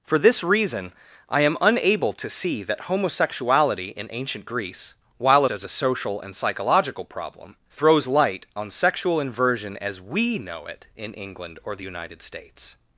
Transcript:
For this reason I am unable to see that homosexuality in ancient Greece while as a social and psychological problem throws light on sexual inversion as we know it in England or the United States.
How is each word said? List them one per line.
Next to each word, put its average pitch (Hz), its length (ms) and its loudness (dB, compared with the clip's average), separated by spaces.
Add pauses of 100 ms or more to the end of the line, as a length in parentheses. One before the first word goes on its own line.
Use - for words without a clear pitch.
For 160 160 2
this 208 240 2
reason 165 500 -2 (360)
I 139 120 0
am 151 200 2
unable 185 520 2
to - 160 -8
see 131 340 -2
that 101 180 -4
homosexuality 139 1080 2
in 104 220 -10
ancient 117 340 -6
Greece - 480 -6 (240)
while 135 340 6
as 101 140 -4
a 101 40 -8
social 120 520 -2
and 98 140 -10
psychological 120 720 0
problem 87 520 -10 (120)
throws 151 380 6
light 127 480 2
on 104 160 -6
sexual 175 480 2
inversion 120 600 0
as 101 220 -6
we 208 380 -2
know 85 280 -8
it - 200 -12 (100)
in 107 180 -8
England 90 500 -10
or 104 100 -6
the 95 100 -12
United 85 400 -10
States. - 540 -12 (220)